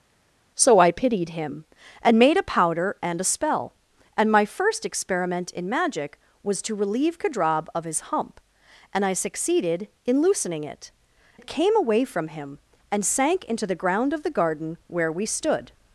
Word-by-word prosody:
So 235 -7 +8
I 175 -1 +8
pitied 210 -5 -1
him, 155 -2 -8 0.4
and 235 -1 +6
made 265 +8 +7
a 390 - +4
powder 180 - +1
and 170 +1 -4
a - - -3
spell, 305 +11 0 0.4
and 215 0 +3
my 210 -1 +6
first 425 - -1
experiment 180 -1 -3
in 180 +1 -7
magic 275 - -3 0.2
was 200 -2 -2
to 220 - -4
relieve 240 - -1
Kadrab 160 - -1
of 170 0 -4
his 160 -1 -2
hump, 305 - -5 0.5
and 195 +1 0
I 190 - +1
succeeded 205 - -1 0.2
in 250 +4 +2
loosening 195 - +1
it, - - -14 0.4
it - - -26
came 390 +8 +1
away 260 - +3
from 170 -10 -5
him, 145 -2 -13 0.3
and 205 -1 -1
sank 280 - +2
into 225 -2 -4
the 190 - -2
ground 195 - 0
of 320 -2 -5
the 370 - -3
garden 160 - -2
where 165 -2 -1
we 185 +7 -4
stood. 295 +7 -2
200 Hz, 175 wpm, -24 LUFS, 170-270 Hz, 0.5 s, So